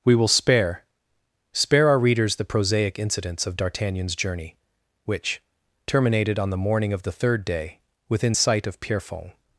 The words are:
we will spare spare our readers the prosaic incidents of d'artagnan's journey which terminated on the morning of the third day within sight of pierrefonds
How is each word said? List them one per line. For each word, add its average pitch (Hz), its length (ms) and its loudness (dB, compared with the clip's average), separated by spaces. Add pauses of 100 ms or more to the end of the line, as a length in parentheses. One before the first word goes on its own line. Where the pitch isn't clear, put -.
we 123 120 6
will 117 120 4
spare 104 560 2 (680)
spare 151 360 4
our 139 100 4
readers 113 380 2
the 107 80 -4
prosaic 104 520 0
incidents 95 480 -6
of 90 120 -8
d'artagnan's 92 580 -4
journey 87 400 -6 (500)
which - 380 -6 (420)
terminated 110 540 2
on 98 100 -2
the 95 80 -2
morning 104 340 0
of 95 120 -4
the 95 80 -4
third 117 340 -2
day 82 360 -6 (280)
within 113 260 0
sight 107 320 0
of 101 140 -8
pierrefonds 92 520 -6 (260)